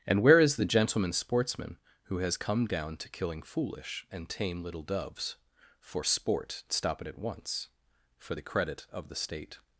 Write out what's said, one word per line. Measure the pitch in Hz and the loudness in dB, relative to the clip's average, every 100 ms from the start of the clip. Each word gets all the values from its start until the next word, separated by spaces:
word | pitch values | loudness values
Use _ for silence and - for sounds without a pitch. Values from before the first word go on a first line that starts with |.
And | - 101 | 2 6
where | 120 165 | 10 10
is | 151 | 8
the | 131 | 4
gentleman | 113 110 110 - 90 | 4 4 4 2 2
sportsman | - - 123 127 - 76 87 _ _ | 0 0 0 0 -4 -8 -12 _ _
who | - 90 | -6 -2
has | 90 - | 0 0
come | - 107 117 | 0 0 2
down | 85 78 80 | 0 -4 -8
to | - | -12
killing | - 87 80 | -4 -4 -4
foolish | - - - - - - - | -6 -4 -4 -6 -10 -10 -8
and | 92 82 | -10 -8
tame | - 101 87 | -4 -2 -2
little | 87 82 | -6 -8
doves | 76 98 71 - - - _ _ - _ | -4 -4 -4 -8 -10 -10 _ _ -20 _
for | - - | -8 -4
"sport?" | - - - 92 - - - | -2 -2 0 -2 -2 -12 -6
Stop | - 85 78 | -2 -2 -2
it | 76 | -8
at | - | -6
once, | 107 90 - - - _ _ _ _ _ | -8 -6 -8 -8 -10 _ _ _ _ _
for | - | -8
the | - | -8
credit | - 104 80 73 - | -2 0 0 -4 -10
of | 92 82 | -12 -8
the | 80 | -8
state. | - 80 78 - _ | -8 -8 -10 -16 _